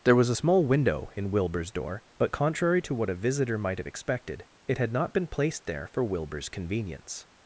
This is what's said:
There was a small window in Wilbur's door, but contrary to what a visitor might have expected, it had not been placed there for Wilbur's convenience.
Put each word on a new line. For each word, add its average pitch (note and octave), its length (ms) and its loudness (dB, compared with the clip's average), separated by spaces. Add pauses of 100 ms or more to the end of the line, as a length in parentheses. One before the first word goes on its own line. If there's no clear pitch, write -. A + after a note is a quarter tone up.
There B2 120 8
was B2 160 6
a A#2+ 40 0
small E3+ 320 4
window A#2+ 520 2
in G2+ 120 -4
Wilbur's F2 440 0
door, E2+ 300 -6 (140)
but - 140 2
contrary E3+ 520 0
to - 120 -4
what A2+ 140 0
a F#2 60 -2
visitor A#2+ 420 0
might F#2+ 220 -2
have - 100 -8
expected, - 580 -6 (220)
it B2+ 100 0
had A#2 160 0
not C3+ 220 -2
been F3+ 120 0
placed - 380 -4
there D2+ 220 -6
for B2+ 180 -2
Wilbur's D#2 460 -4
convenience. F#2 760 -8 (180)